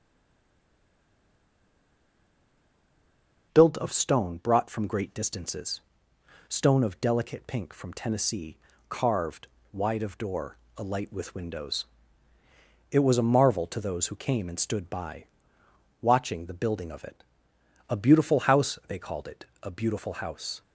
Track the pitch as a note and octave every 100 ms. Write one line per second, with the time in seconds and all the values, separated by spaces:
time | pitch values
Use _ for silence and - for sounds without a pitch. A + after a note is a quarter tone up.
0 | _ _ _ _ _ _ _ _ _ _
1 | _ _ _ _ _ _ _ _ _ _
2 | _ _ _ _ _ _ _ _ _ _
3 | _ _ _ _ _ - E3 - - -
4 | - C3+ F2+ E2+ - A#2 - - G#2 G#2
5 | G#2 - G#2+ F#2+ D#2+ D#2+ - - _ _
6 | _ _ _ - _ - D3+ C3+ A2+ -
7 | A#2+ A#2 A2+ - - B2 F#2 - F#2 -
8 | A#2 G#2+ - G#2 D#2+ - _ _ _ -
9 | B2 G2+ E2 - - _ _ G2 G#2 A2+
10 | G#2+ - G#2 F2+ C#2 - _ - G2 G2+
11 | G2+ F#2+ - F#2+ E2+ D#2+ C#2+ - - _
12 | _ _ _ _ _ _ _ _ _ C#3+
13 | C3+ A#2+ A#2 B2 C3+ G2 E2+ - G2+ F2
14 | - G2+ - B2+ F2 F2 - G#2+ E2+ F#2+
15 | E2 D2 - _ _ _ _ _ _ _
16 | A2+ B2 - E2+ E2+ F2 A2+ G2+ E2+ D2
17 | - - _ _ _ _ _ _ - A2
18 | A#2 D#3 D3 C#3+ - C#3 C3 - - F#2+
19 | - D#2 D2 D2+ - _ G2+ F2 A2 G#2
20 | G#2 F2 F2+ D2+ - - _